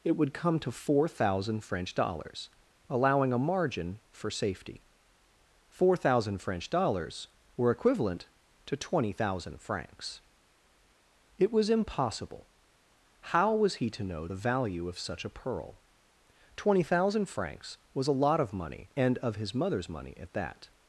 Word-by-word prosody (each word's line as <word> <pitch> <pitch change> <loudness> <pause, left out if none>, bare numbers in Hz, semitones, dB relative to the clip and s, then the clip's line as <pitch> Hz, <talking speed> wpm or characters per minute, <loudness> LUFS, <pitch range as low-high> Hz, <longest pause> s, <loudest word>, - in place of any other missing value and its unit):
It 165 - +2
would 150 -3 +2
come 170 -2 +1
to 130 - -5
four 145 +5 +3
thousand 110 - 0
French 90 -3 -5
dollars, - - -3 0.4
allowing 135 +1 +4
a 120 - +2
margin 130 - -1
for 105 - -7
safety 95 -2 -4 0.9
four 185 0 +5
thousand 120 - +2
French 90 -2 -5
dollars - - 0 0.3
were 120 -1 +3
equivalent 120 - +2 0.4
to - - -3
twenty 105 - 0
thousand 95 -3 -3
francs. - - -7 1.2
It 190 +5 +4
was 215 -1 +4
impossible. 225 -2 -1 0.7
How 220 +2 +4
was 210 -4 +4
he 120 -3 -1
to 105 -1 -8
know 85 -3 -6
the 95 - -7
value 105 -5 -1
of 90 0 -8
such - - -6
a - - -5
pearl? - - -8 0.8
Twenty 200 -3 +4
thousand 195 +5 +3
francs - - -7 0.2
was 135 +1 0
a 145 -3 +3
lot 145 +3 +5
of 140 -7 0
money 85 -1 -8
and 125 -2 +3
of 115 -4 -3
his 110 -1 -5
mother's 95 -8 0
money 70 -5 -11
at - - -16
that. - - -6
125 Hz, 150 wpm, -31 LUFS, -, 1.2 s, four